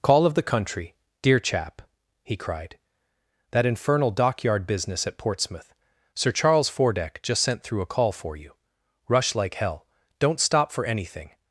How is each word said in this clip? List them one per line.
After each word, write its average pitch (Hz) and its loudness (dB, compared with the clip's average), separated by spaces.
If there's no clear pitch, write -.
"Call 151 6
of 156 4
the 160 0
Country, 95 -4
dear 131 6
chap!" - -4
he - -6
cried. 82 -10
"That 120 2
infernal 127 2
dockyard 110 0
business 95 -4
at - -6
Portsmouth. - -6
Sir - 0
Charles 156 2
Fordeck 95 -2
just - -2
sent 120 -2
through 104 -4
a 90 -2
call 113 0
for 78 -10
you. 76 -18
Rush 123 2
like 98 -2
hell! 87 -4
Don't 151 2
stop - 2
for 117 -4
anything! 92 -6